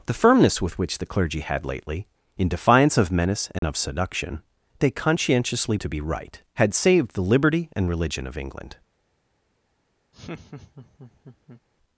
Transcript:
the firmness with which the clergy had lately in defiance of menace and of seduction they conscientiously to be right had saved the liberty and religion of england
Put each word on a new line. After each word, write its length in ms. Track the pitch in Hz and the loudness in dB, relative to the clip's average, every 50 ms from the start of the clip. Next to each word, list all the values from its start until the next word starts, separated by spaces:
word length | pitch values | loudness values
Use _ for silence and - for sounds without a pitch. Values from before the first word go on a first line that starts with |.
| _ | _
the 60 | - 120 | -6 -2
firmness 480 | - - 233 262 254 165 101 - - | 4 6 6 8 8 6 4 4 0
with 180 | 98 85 - - | -4 -6 -2 -4
which 180 | 92 80 - | -4 -4 -4
the 80 | - 90 | -8 -8
clergy 360 | _ - 101 90 78 80 78 | _ 0 0 0 0 -2 -6
had 220 | 76 - 73 71 78 | -4 -4 -4 -4 -4
lately 440 | 67 67 - _ - 78 95 104 _ _ _ _ _ _ | -6 -8 -8 _ -8 -8 -8 -8 _ _ _ _ _ _
in 120 | - 95 82 | -2 -2 0
defiance 480 | 87 85 - - 120 131 139 151 - | 0 0 2 4 4 6 6 4 4
of 140 | - 101 80 | 2 2 2
menace 380 | 92 87 85 92 101 - - - - | 2 0 0 0 -2 -4 -8 -8 -6
and 140 | 87 87 | -4 -4
of 100 | 78 73 | -4 -4
seduction 640 | - - - 67 80 92 - - - - 82 82 80 _ _ _ _ _ _ _ _ | -4 -6 -6 -6 -6 -6 -6 -6 -10 -8 -8 -10 -12 _ _ _ _ _ _ _ _
they 100 | 143 135 | 0 0
conscientiously 840 | - - - 156 160 160 - - 139 123 120 - 123 - - - 110 98 | 0 0 0 0 0 0 2 2 2 2 2 -2 -4 -4 -2 -2 -2 -2
to 80 | - 76 | -2 -6
be 120 | 76 76 | -6 -6
right 400 | 73 78 76 - - - - - _ _ _ | -4 -4 -6 -6 -8 -14 -20 -20 _ _ _
had 180 | - 117 104 | 0 2 2
saved 420 | 107 - - 190 180 175 135 101 _ | 2 2 2 4 4 4 2 0 _
the 60 | 104 | -2
liberty 480 | 90 92 117 135 143 156 156 170 170 - - | 2 4 4 4 4 4 2 0 -4 -4 -2
and 140 | - 95 87 | 0 0 0
religion 380 | 85 82 85 76 - - 65 | 0 0 -2 -2 -2 -6 -8
of 100 | 65 64 | -8 -8
england 400 | 67 69 67 - - - - - _ _ _ _ _ _ _ _ _ _ _ _ _ _ _ _ _ _ _ _ _ _ _ _ _ _ _ _ - - - 170 156 - - - 135 - _ _ 139 120 _ _ _ 139 120 _ _ _ 139 117 _ _ - 120 113 _ _ _ _ _ _ _ | -8 -10 -10 -12 -14 -16 -16 -18 _ _ _ _ _ _ _ _ _ _ _ _ _ _ _ _ _ _ _ _ _ _ _ _ _ _ _ _ -18 -14 -14 -14 -14 -14 -18 -18 -18 -18 _ _ -20 -20 _ _ _ -20 -20 _ _ _ -20 -20 _ _ -20 -20 -20 _ _ _ _ _ _ _